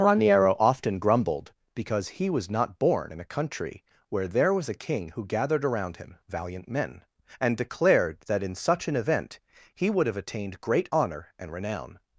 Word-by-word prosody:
Raniero 100 - +7
often 110 -3 +3
grumbled 110 +4 +2 0.2
because 105 -3 -3
he 190 - -1
was 125 - -1
not 105 -4 -1
born - - +2
in 80 - -12
a 90 - -11
country 145 +6 -6 0.3
where 95 - -2
there 185 - +4
was 190 -6 -1
a - - -4
king 115 - -4
who 90 +7 -9
gathered 140 +9 0
around 105 -10 -1
him - - -16
valiant 90 +1 -8
men, - - -4 0.3
and 120 -3 +2
declared - - +3
that 100 -2 0
in 95 -1 -5
such 170 - 0
an 145 - 0
event 115 - -1 0.3
he 185 - 0
would 190 - +2
have 110 -3 -2
attained 100 -2 -7
great - - +1
honor - - 0
and 80 - -11
renown. 90 - -7
105 Hz, 180 wpm, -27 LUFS, 95-140 Hz, 0.3 s, Raniero